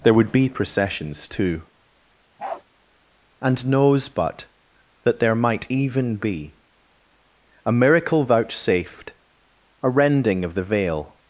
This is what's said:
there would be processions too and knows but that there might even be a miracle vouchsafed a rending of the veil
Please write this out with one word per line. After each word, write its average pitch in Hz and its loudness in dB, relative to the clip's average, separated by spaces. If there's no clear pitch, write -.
there 113 6
would 110 4
be 131 2
processions 95 -4
too 85 -4
and 127 0
knows 139 2
but - -6
that 117 0
there 113 2
might 117 -2
even 127 -2
be 87 -6
a 110 0
miracle 151 2
vouchsafed 113 -2
a 131 0
rending 127 2
of 85 -8
the 92 -2
veil 90 -2